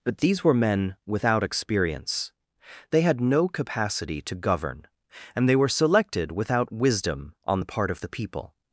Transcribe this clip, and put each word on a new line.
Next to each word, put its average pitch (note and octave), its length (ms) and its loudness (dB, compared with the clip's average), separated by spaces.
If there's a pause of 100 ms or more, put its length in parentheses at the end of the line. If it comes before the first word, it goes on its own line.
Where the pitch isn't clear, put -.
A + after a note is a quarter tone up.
But A2+ 160 -4
these F#3 240 0
were D#3 100 6
men G2+ 420 2 (100)
without G#2+ 380 2
experience. F2 880 -4 (600)
They D#3+ 100 4
had D#3 200 2
no C#3 260 4
capacity G#2 760 -4
to - 120 -8
govern, D#2 520 -2 (480)
and B2+ 120 2
they C3 80 4
were C3+ 140 4
selected D#3 600 0
without A2+ 400 -2
wisdom F#2+ 640 -2 (100)
on F#2+ 160 0
the F2 60 -4
part G2 260 -4
of F2 100 -8
the - 80 -10
people. - 460 -10 (180)